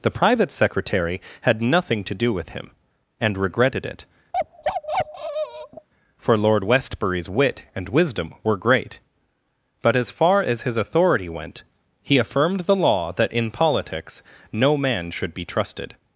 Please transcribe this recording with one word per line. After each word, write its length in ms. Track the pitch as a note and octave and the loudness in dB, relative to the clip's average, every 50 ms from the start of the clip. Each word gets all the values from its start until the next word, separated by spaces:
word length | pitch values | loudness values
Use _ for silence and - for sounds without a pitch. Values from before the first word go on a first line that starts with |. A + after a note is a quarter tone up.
The 100 | - A2+ | 0 -2
private 400 | - - E3+ G#3 B3 A3+ G3+ D3 | 0 2 2 2 4 2 0 -2
secretary 680 | - - A2 G2+ - - - - - F#2+ E2+ E2+ F2+ F#2+ - - - - | 2 2 2 2 2 -2 -4 -2 -2 0 0 -2 -4 -6 -10 -16 -20 0
had 200 | - C3 A2+ A2 | 2 2 2 2
nothing 420 | A#2 A#2+ D3+ F3+ - - A#2 G#2 G2 | 2 2 2 2 2 0 -4 -4 -2
to 100 | - G2+ | -6 -2
do 180 | F#2+ A#2 A#2+ G#2+ | 0 0 0 0
with 160 | F2 D#2+ - | -2 -6 -8
him, 220 | - - - - _ _ _ _ _ _ _ _ _ _ | -12 -14 -14 -14 _ _ _ _ _ _ _ _ _ _
and 180 | B2+ G#2+ G2 | 0 0 2
regretted 480 | F#2+ G2 F#2 E2 A2+ B2 C3+ B2 G2 - | 0 -2 0 2 2 2 2 2 -2 -6
it, 200 | - - - - _ _ _ _ _ - F5+ D#5+ _ _ F5 - F#5 - - D5+ D5+ D5+ G5+ D#5 D5+ - C5+ D5 D#5+ C#5+ D5+ D5+ A#4+ A#4+ - C5 D5 - - _ _ _ _ _ _ _ | -6 -10 -12 -18 _ _ _ _ _ -4 -4 -4 _ _ -6 -6 -4 -4 -4 -6 -4 -4 -4 -4 -4 -8 -10 -10 -8 -6 -6 -6 -8 -10 -16 -18 -18 -20 -20 _ _ _ _ _ _ _
for 200 | _ - - A#2 | _ 0 2 2
Lord 260 | G#2+ G#2 G#2+ A2 G#2 F#2+ | 4 4 2 2 2 2
Westbury's 680 | G2 A#2+ C3+ - - - - A2 F#2+ F2+ F2+ D#2+ E2+ | 2 0 0 0 -4 -8 -4 -2 -2 -2 -2 -4 -4
wit 360 | F#2 A2+ C#3 B2+ - - - _ _ | -2 0 0 0 -2 -6 -20 _ _
and 140 | G2 F2+ E2+ | -10 -8 -2
wisdom 440 | G#2 D3+ F3+ D#3 A2 - E2 D#2+ - _ _ | 0 0 0 0 -2 -6 -6 -6 -10 _ _
were 140 | A2 G#2+ | -2 -2
great; 420 | F#2 - A2+ C3 A2+ - - - - _ _ _ _ _ _ _ _ _ _ _ _ _ _ _ _ | 0 2 2 2 2 0 -6 -16 -20 _ _ _ _ _ _ _ _ _ _ _ _ _ _ _ _
but 140 | - A#2+ A2+ | 0 2 2
as 140 | B2+ A#2+ - | 2 0 -2
far 320 | - - D#3+ F3 G3 G3+ | 0 2 2 4 4 2
as 220 | F#3 - A#2+ A2+ - | 2 0 -4 -2 -2
his 120 | C3 A2+ | -2 -2
authority 540 | A2+ G2+ - - E3 F3+ F3+ D3 G#2 F#2 E2+ | -2 -4 0 2 2 4 4 2 0 -2 -6
went 340 | E2 D#2+ D#2 D#2+ - - - _ _ _ _ _ _ _ | -8 -8 -10 -10 -14 -16 -20 _ _ _ _ _ _ _
he 160 | _ - C#3+ | _ 2 4
affirmed 440 | C3 A2+ - - C#3 D3 F3 G3 F#3+ | 4 4 2 0 0 2 2 0 -2
the 140 | E3+ - G3 | 0 0 2
law 360 | G3 E3+ C3+ G#2+ F#2 E2+ E2+ | 4 4 2 2 2 0 -4
that 200 | F2 - A2+ - | 0 0 0 0
in 200 | - A#2+ A#2 A2 | 0 -2 -2 -2
politics 720 | - - D#3+ D#3+ C3 G#2 - - E2 D#2+ - - - - _ - - - - _ | 0 0 0 2 2 0 -2 -4 -8 -8 -8 -10 -18 -18 _ -20 -20 -20 -16 _
no 240 | - G#2+ B2+ C#3+ D3+ | 0 2 4 4 4
man 360 | C#3+ C#3 C3+ A#2+ F#2 E2+ F2 | 2 0 0 0 -2 -4 -6
should 240 | - - - E2+ E2 | -6 -6 -6 -6 -6
be 100 | F2+ F2 | -8 -10
trusted. 520 | - - A2 G#2 - - - - - - _ _ _ _ | -2 -2 -2 -2 -2 -6 -10 -10 -12 -14 _ _ _ _